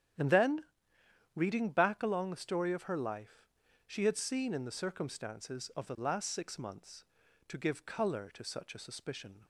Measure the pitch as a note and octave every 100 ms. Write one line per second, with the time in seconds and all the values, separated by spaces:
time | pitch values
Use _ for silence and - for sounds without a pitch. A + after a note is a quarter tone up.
0 | _ - C#3+ F3+ B3+ D4+ - _ _ _
1 | _ _ _ - F3+ A#3 A3+ D3+ F#3 G#3
2 | A3 F#3 F#3+ F3+ - F3+ F3 F3+ - E3+
3 | A#2 G#2+ G#2+ - _ _ _ _ _ -
4 | G#3 G#3+ - C4 C4 D3+ B2 - F#3 -
5 | D3 - A2 A2+ - B2+ - - - A#2+
6 | B2+ F#3+ - - E3+ - A2+ G2 - -
7 | _ _ _ _ - C#3+ D#3+ C#3+ - -
8 | G#3+ A#2+ G2+ - - - - - - -
9 | - - G#2+ G2